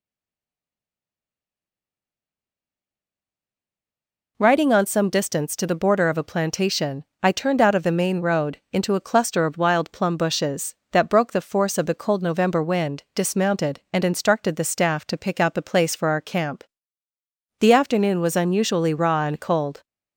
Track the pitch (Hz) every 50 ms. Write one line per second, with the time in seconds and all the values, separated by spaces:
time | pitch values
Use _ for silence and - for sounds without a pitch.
0 | _ _ _ _ _ _ _ _ _ _ _ _ _ _ _ _ _ _ _ _
1 | _ _ _ _ _ _ _ _ _ _ _ _ _ _ _ _ _ _ _ _
2 | _ _ _ _ _ _ _ _ _ _ _ _ _ _ _ _ _ _ _ _
3 | _ _ _ _ _ _ _ _ _ _ _ _ _ _ _ _ _ _ _ _
4 | _ _ _ _ _ _ _ _ 214 226 269 285 311 277 233 202 196 - - 208
5 | 202 190 - 196 202 - - 160 147 151 - - - 170 175 160 190 196 202 190
6 | 175 165 160 165 147 - - 180 160 160 - - 190 196 - - 165 143 135 139
7 | - _ _ _ - 190 190 - - 269 277 254 233 202 202 185 165 175 170 170
8 | 175 185 190 180 - 170 170 160 147 147 147 _ _ _ - 190 196 - 196 190
9 | _ - - 226 233 - - 185 160 156 147 165 170 175 175 170 165 - - -
10 | 190 175 170 160 165 160 - - 165 143 139 - - - - _ _ _ - 180
11 | 165 - - 214 240 - - 190 - - - 196 196 196 - - 160 - 160 -
12 | - - 208 190 180 170 160 180 185 185 175 165 156 165 180 180 165 147 143 143
13 | _ _ _ - 190 - - 196 185 196 202 - 165 143 139 - _ _ - 180
14 | 180 180 180 - - 208 208 - - 190 156 160 160 - - - 175 170 156 151
15 | - - - - - 202 180 - 175 175 - 180 - - - 185 165 160 - -
16 | 170 160 156 156 _ - - 180 160 147 135 - - _ _ _ _ _ _ _
17 | _ _ _ _ _ _ _ _ _ _ _ _ 214 214 233 262 285 - 240 208
18 | 202 202 190 175 170 170 160 185 175 175 180 202 220 - - 170 165 160 156 147
19 | 170 165 160 156 151 147 151 - - - 175 160 147 143 143 - _ _ _ _
20 | _ _ _